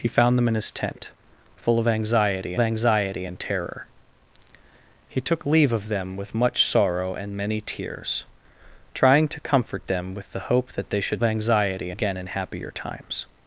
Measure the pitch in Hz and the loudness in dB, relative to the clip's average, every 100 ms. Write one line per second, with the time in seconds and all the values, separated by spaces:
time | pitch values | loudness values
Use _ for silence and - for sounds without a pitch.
0 | 127 - 123 123 120 110 - - 101 - | 2 4 4 4 2 0 -2 -2 -6 -6
1 | - - _ - _ - - 117 117 110 | -16 -18 _ -20 _ -4 0 2 2 0
2 | 107 113 104 95 90 - 113 110 117 107 | 2 2 2 0 -4 0 0 2 2 2
3 | 98 92 90 87 - 98 87 - - - | 0 -4 -8 -8 -4 -4 -4 -10 -16 -20
4 | _ _ _ - - - - - _ - | _ _ _ -20 -20 -20 -20 -20 _ -20
5 | _ 131 - 165 143 160 143 117 104 101 | _ -6 -2 -2 2 4 4 2 -2 -4
6 | 92 95 101 113 123 - - 117 98 87 | -4 -6 -4 0 0 2 2 4 4 0
7 | 92 - 101 101 104 107 104 - 95 90 | -2 -4 -6 -4 -2 -2 -4 -8 -8 -8
8 | - - - - - - - - - - | -6 -6 -8 -20 -20 -20 -20 -20 -14 4
9 | 131 143 156 - - 135 - 98 - 92 | 6 6 4 -2 2 2 2 -8 -2 -2
10 | 92 98 - - - 123 127 - 98 104 | -2 -8 -8 -10 0 0 0 -8 -2 -2
11 | - 104 113 110 107 107 104 95 90 90 | -2 0 0 0 2 2 2 -2 -6 -2
12 | 104 92 90 98 92 92 - - - - | -2 -2 -6 -6 -4 -6 -8 -8 -10 -10
13 | - - - _ | -8 -8 -10 _